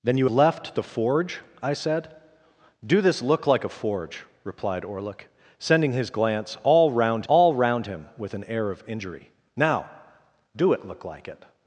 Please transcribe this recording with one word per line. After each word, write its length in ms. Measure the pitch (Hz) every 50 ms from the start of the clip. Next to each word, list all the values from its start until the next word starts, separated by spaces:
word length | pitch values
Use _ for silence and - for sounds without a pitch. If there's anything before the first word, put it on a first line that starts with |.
| -
"Then 140 | 120 127
you 100 | 135 131 127
left 440 | 113 131 147 165 160 - - - -
the 80 | -
forge?" 580 | 104 - - 120 113 120 135 156 180 175 - - - _ _ -
I 120 | - 135 143
said. 360 | - - 156 156 165 160 - - - _ _ _ _ _ _ _ _ _ _ _ _ -
"Do 160 | 107 151 208
this 200 | 190 185 160 -
look 240 | 120 127 156 151 -
like 180 | 147 135 110 -
a 60 | 101
forge?" 560 | - - - 107 104 92 82 78 - - - _ _ _ _
replied 400 | 101 - - - 101 92 90 90
Orlick, 440 | 92 104 95 101 104 98 - - _ _ _ _ _ _ _
sending 340 | - - 160 160 156 139
his 180 | 123 127 120 104
glance 480 | - 107 110 110 107 107 107 - - -
all 300 | - 135 156 165 165 151
round 340 | 123 117 113 113 113 110 101
all 280 | - 147 170 175 170 147
round 320 | 123 123 120 120 120 107
him 220 | 104 92 80 76 78 -
with 160 | - 107 98 -
an 100 | 101 98
air 260 | - 113 113 107 101
of 120 | 92 - -
injury. 440 | - 113 110 98 92 80 69 - _ _ _ _ _ _
"Now, 340 | 120 147 160 139 95 - - - - - - _ _ _ _ _ _ _ _ _
do 160 | 107 170 190 131
it 120 | - -
look 180 | 95 85 - -
like 240 | 87 78 71 -
it?" 160 | - 76 _ - _ _ _ _